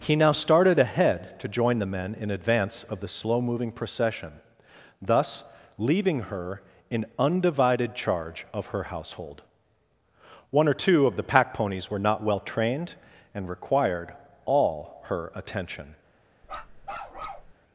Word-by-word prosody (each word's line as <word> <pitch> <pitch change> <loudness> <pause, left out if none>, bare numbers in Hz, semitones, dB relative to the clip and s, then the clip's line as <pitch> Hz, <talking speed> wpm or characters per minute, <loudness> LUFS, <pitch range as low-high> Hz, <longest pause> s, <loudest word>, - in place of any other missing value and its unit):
He 150 - +2
now 155 0 +6
started 160 +3 +6
ahead - - +2
to - - -5
join 120 +3 +1
the 105 - -1
men 95 +2 -5
in 105 -2 -6
advance 115 +2 0
of 105 -3 -8
the 100 - -7
slow 115 +2 -1
moving 120 -1 -3
procession, 115 -6 -3 0.7
thus - - +1 0.3
leaving 155 - +1
her 95 -1 -8 0.3
in 115 -3 -2
undivided 135 -7 +2
charge 80 -1 -4
of - - -6
her - - -5
household. - - -11 1.1
One 150 +3 +4
or 145 - +5
two 165 -2 +4
of - - +1
the - - -2
pack 130 -3 +4
ponies 95 -3 -4
were 105 - -3
not 105 +1 +1
well 105 -2 +1
trained 125 - -3 0.4
and 100 -3 -7
required 90 -2 -1 0.3
all - - +1
her - - -5
attention. 75 +2 -9
115 Hz, 135 wpm, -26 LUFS, 100-140 Hz, 1.1 s, now